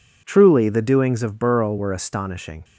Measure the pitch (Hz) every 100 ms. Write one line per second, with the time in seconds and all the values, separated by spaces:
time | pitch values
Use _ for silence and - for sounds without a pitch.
0 | _ _ - 196 202 139 107 110 110 135
1 | 131 117 113 104 120 120 107 104 101 92
2 | - 104 98 90 - 80 82